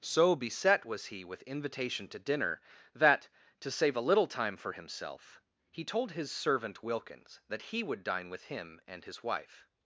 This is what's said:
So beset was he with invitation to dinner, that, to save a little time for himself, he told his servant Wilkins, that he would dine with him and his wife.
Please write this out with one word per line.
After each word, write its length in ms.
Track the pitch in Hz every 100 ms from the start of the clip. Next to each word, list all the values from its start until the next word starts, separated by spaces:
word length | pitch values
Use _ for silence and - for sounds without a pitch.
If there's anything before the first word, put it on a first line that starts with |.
So 340 | - 160 175
beset 480 | 156 120 - 185 196
was 220 | 117 104 -
he 160 | 101
with 200 | 90 92
invitation 640 | - 143 143 - 123 - 98
to 100 | 104
dinner, 400 | 135 147 92 80 _ - -
that, 360 | 123 151 139 - _ _ _
to 100 | 139
save 260 | - 151
a 60 | 123
little 260 | 127 196 180
time 300 | 127 110 92
for 160 | 101
himself, 680 | 92 82 - 78 67 - - _ _ _
he 140 | -
told 260 | 156 220 247
his 200 | 156 143
servant 520 | - 156 135 110 92
Wilkins, 560 | 113 113 - 64 - - _
that 140 | 107
he 200 | - 226
would 200 | 196 110
dine 260 | 101 92 90
with 160 | 92
him 360 | - 127 82 82 -
and 180 | 92
his 180 | 87 -
wife. 440 | 120 90 69 - _ _